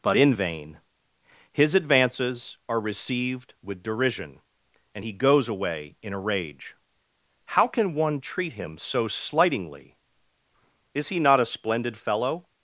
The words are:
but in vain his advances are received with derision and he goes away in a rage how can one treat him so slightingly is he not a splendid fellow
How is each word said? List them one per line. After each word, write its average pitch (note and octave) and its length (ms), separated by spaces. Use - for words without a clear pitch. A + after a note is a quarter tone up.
but G2+ 160
in C3+ 180
vain D#2+ 480
his D3+ 240
advances C3 840
are A#2 100
received B2 840
with F#2+ 200
derision A2 580
and G#2 80
he A2+ 100
goes C3 340
away F2 540
in G2+ 120
a G2 60
rage F#2 560
how G#3+ 220
can G3+ 280
one D3+ 240
treat E3 340
him E2 240
so A#2 300
slightingly G#2+ 880
is D3 160
he F#3 100
not C#3 200
a A#2+ 60
splendid A2+ 520
fellow B2 480